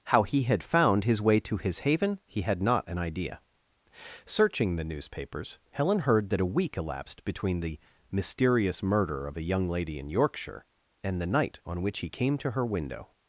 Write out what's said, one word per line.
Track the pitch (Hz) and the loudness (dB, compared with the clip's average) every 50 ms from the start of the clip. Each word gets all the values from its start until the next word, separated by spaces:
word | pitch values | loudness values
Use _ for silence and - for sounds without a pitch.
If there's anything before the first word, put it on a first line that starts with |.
| _ | _
How | - - 117 104 | 4 4 4 4
he | - - 139 127 | 4 2 0 2
had | 120 120 90 - | 2 0 0 0
found | - - 170 165 120 98 104 95 | 2 4 4 6 6 4 4 4
his | 117 117 104 | 2 0 4
way | 107 107 107 110 | 4 4 4 4
to | - - 110 | 2 -2 -4
his | 95 - 98 85 - | -2 0 -2 -2 0
haven, | - 143 151 165 202 202 202 190 _ | 0 0 2 2 0 -2 -2 -4 _
he | _ - 107 | _ -6 -4
had | 80 110 98 87 | -2 -2 -2 0
not | 95 113 123 107 - | 2 2 2 2 0
an | - 87 | -2 -4
idea. | 87 87 85 78 90 87 - - - _ _ _ _ _ _ _ _ _ _ _ - - - - - _ | -4 -4 -4 -4 -4 -6 -6 -8 -12 _ _ _ _ _ _ _ _ _ _ _ -20 -18 -18 -18 -18 _
Searching | - - - 214 208 - - 117 95 87 | -6 2 2 2 2 2 0 0 0 0
the | 82 80 | -2 -2
newspapers, | 80 78 73 - - - - 69 - - 76 90 - - _ _ _ | -4 -6 -6 -8 -10 -10 -10 -10 -8 -8 -8 -8 -10 -14 _ _ _
Helen | - - 143 175 208 202 | -4 -2 0 0 0 0
heard | 127 131 117 110 104 98 | 4 4 4 4 4 2
that | 107 90 | 0 0
a | 95 | 0
week | 90 101 160 190 - - | 0 2 0 -2 0 -4
elapsed | 98 82 78 69 65 - - - - _ | -6 -6 -4 -6 -8 -10 -12 -16 -8 _
between | - 90 - - 95 90 87 | -6 -6 -2 -2 0 0 0
the | 82 82 78 - _ _ _ _ _ _ | -2 -4 -6 -8 _ _ _ _ _ _
"mysterious | - 98 92 - - - 127 127 123 120 104 92 87 - - | -2 0 0 0 0 2 4 4 6 4 4 2 0 0 0
murder | 95 101 107 98 78 73 67 69 | 2 4 4 2 2 -2 -4 -4
of | 71 71 | -6 -6
a | 82 80 | -6 -2
young | 85 92 95 92 87 | 0 0 0 0 0
lady | 85 90 87 80 78 71 | 0 -2 -4 -4 -6 -8
in | 71 71 | -8 -2
Yorkshire" | 80 104 143 147 - - - - - - - _ _ _ _ _ _ _ - | 2 2 2 2 0 -8 -12 -12 -14 -16 -18 _ _ _ _ _ _ _ -4
and | 98 92 87 | -4 -2 -2
the | 87 | 0
night | 90 107 147 135 - - - _ | 0 2 0 0 0 -6 -12 _
on | - 87 87 | -8 -6 -2
which | 90 101 - - | -2 -2 -2 -4
he | - 80 | -8 -8
came | - - 123 135 143 139 | -4 -2 0 0 0 -2
to | - 139 | -4 -4
her | 104 131 123 | -2 -2 -2
window. | 117 104 87 76 65 62 57 55 _ _ _ _ | -2 -2 -2 -4 -4 -8 -10 -12 _ _ _ _